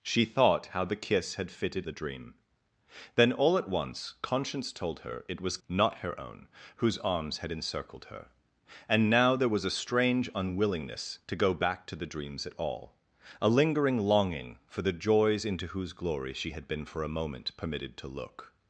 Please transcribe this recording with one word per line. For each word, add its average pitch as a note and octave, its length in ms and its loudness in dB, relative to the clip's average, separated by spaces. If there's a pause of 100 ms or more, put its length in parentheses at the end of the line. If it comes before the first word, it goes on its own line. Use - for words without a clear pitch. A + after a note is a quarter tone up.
She A#2 220 4
thought G#2 420 4
how F#2 160 -2
the F#2 120 -2
kiss - 400 0
had F#2 160 -6
fitted F#2 340 -4
the E2+ 80 -6
dream. C2+ 460 -10 (800)
Then A#2+ 180 6
all E3 240 6
at - 100 -2
once D#2 540 -4
conscience C3+ 500 -4
told E2 300 -6
her A#1+ 260 -10
it F2+ 140 -6
was F2+ 160 -2 (100)
Not F#2+ 320 2
her - 200 -6
own, A1+ 280 -14 (280)
whose A2+ 220 0
arms E2 400 -2
had E2 140 -8
encircled D2+ 540 -8
her. - 220 -16 (600)
And A2 220 4
now B2 260 6
there C3 120 2
was G#2 160 2
a F#2 160 -2
strange B2 560 0
unwillingness F#2 920 -2
to - 100 -4
go F#2+ 180 4
back F2+ 340 -2
to F#2 80 -8
the E2 100 -6
dreams C#2+ 400 -10
at - 120 -12
all, C#2 380 -6 (440)
a G#2+ 80 4
lingering C#3 500 4
longing F#2 600 2 (100)
for - 140 -6
the F#2 100 2
joys G#2+ 540 4
into F#2+ 220 -4
whose F#2 260 -6
glory C#2 400 -4
she - 160 -6
had D2 180 -10
been D2+ 160 -4
for D#2 180 -6
a D#2 140 -4
moment D2+ 400 -6
permitted C#2 420 -6
to D2 100 -12
look. - 460 -12 (160)